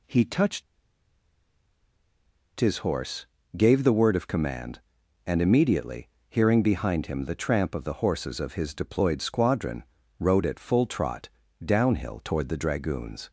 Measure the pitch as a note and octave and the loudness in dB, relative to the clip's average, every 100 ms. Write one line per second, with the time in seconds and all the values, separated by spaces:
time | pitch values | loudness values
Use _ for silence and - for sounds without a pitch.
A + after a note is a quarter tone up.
0 | _ B2+ A2+ - G3+ - _ _ _ _ | _ 2 2 0 0 -2 _ _ _ _
1 | _ _ _ _ _ _ _ _ _ _ | _ _ _ _ _ _ _ _ _ _
2 | _ _ _ _ _ - A2+ - F#2 C#2 | _ _ _ _ _ 0 0 2 -2 -2
3 | C2 - - _ _ F2+ A2 C3+ C3 A2 | -4 -12 -16 _ _ 2 6 6 4 4
4 | A2+ F2+ - F2 D2 B1+ A#1+ - _ _ | 4 2 0 -2 -2 -4 -10 -14 _ _
5 | _ _ - F2 F2 B2+ D#3 D#2+ A#1 A#1+ | _ _ -2 2 4 4 4 0 -2 -12
6 | - _ _ A#2 A2 A2+ G#2+ F#2+ G#2 E2 | -14 _ _ 2 4 4 2 0 0 -2
7 | D2 C#2 C#2 E2+ - A2 F#2 E2 C#2+ D2 | -2 -6 -6 -6 0 0 0 -4 -8 -2
8 | G#2+ D#2+ - B1 C#2 - D2+ - E2 - | -2 -2 -6 -8 -8 -6 -6 -6 -8 -2
9 | F#2 D2+ - - A#2+ C3 B1+ A#1 - _ | -2 -2 -6 -2 0 0 -4 -10 -14 _
10 | _ _ E2+ F#2+ E2+ - - A#2+ B2 - | _ _ 2 2 0 -6 -2 0 0 -2
11 | C#2 A#1 - _ _ _ F2 G#2 B2+ E2+ | -4 -6 -16 _ _ _ 0 2 2 0
12 | B1 G#1+ - D#2+ C2 D#2 D#2+ D2 C#2+ C2+ | -4 -10 -4 -2 -2 -2 -2 -2 -4 -6
13 | A1+ A1 - | -8 -12 -16